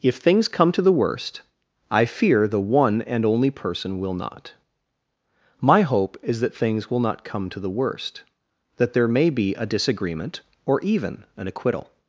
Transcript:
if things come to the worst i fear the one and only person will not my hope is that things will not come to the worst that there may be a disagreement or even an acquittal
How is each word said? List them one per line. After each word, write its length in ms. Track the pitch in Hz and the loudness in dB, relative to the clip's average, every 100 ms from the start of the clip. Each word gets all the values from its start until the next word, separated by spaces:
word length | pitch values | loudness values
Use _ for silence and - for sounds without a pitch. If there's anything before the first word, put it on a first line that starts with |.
if 160 | 127 - | 0 2
things 300 | 170 202 220 | 2 4 2
come 240 | - 170 | 2 2
to 100 | 175 | 4
the 100 | 185 | 2
worst 500 | 170 95 - - - _ _ _ _ _ | 4 0 -2 -10 -14 _ _ _ _ _
i 140 | 107 | 2
fear 420 | 117 - 214 113 107 | 2 2 2 4 2
the 120 | 104 | 0
one 420 | 98 135 127 107 | 2 2 4 0
and 220 | - 120 | -2 0
only 260 | 110 113 135 | 2 2 0
person 480 | 139 92 87 - 95 | -2 -8 -6 -6 -6
will 140 | 95 | -4
not 400 | 92 - - - _ _ _ _ _ _ _ _ _ _ _ | -4 -8 -10 -20 _ _ _ _ _ _ _ _ _ _ _
my 220 | 131 185 | 4 4
hope 360 | 165 113 95 - | 4 0 0 -4
is 160 | 247 113 | -6 -2
that 160 | 117 | -4
things 340 | - 113 110 - | -2 -2 -2 -2
will 100 | 123 | 0
not 240 | 113 - | 0 -2
come 260 | - 104 92 | -8 -6 -6
to 80 | 98 | -6
the 100 | 95 | -6
worst 540 | 104 131 - - - _ _ _ _ _ - | -4 -4 -6 -12 -14 _ _ _ _ _ -4
that 160 | 120 | 0
there 140 | 127 117 | 2 2
may 220 | 120 165 | 2 2
be 240 | 127 98 | 0 -2
a 120 | - 110 | -2 -4
disagreement 760 | 107 - 104 90 80 107 - _ _ | -2 -2 -2 -4 -6 -8 -12 _ _
or 160 | - 135 | -2 -2
even 440 | 196 214 95 69 - - | 0 -2 -4 -10 -16 -10
an 120 | 95 | -10
acquittal 420 | - 123 - - _ | -4 -4 -4 -10 _